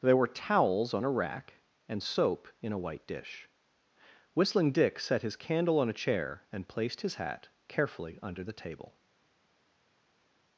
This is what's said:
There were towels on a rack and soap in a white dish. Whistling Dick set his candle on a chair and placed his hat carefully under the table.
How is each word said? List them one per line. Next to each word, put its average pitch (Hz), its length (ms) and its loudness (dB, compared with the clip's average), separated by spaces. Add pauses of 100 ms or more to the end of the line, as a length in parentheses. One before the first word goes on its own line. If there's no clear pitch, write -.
There 127 160 8
were 127 100 4
towels 120 680 2
on 104 80 0
a 139 80 0
rack 107 420 -4 (340)
and 110 140 -4
soap - 460 0 (120)
in 110 140 -6
a 101 40 -4
white 82 280 -6
dish. - 420 -12 (840)
Whistling 170 380 4
Dick 131 280 4
set - 220 0
his 110 140 -4
candle 165 420 0
on 123 120 2
a - 120 -6
chair 78 400 -2 (120)
and 95 160 -8
placed 113 320 -4
his 185 140 -6
hat 78 340 -8 (180)
carefully 92 560 -4
under 92 220 -8
the 107 80 -10
table. - 460 -12 (1600)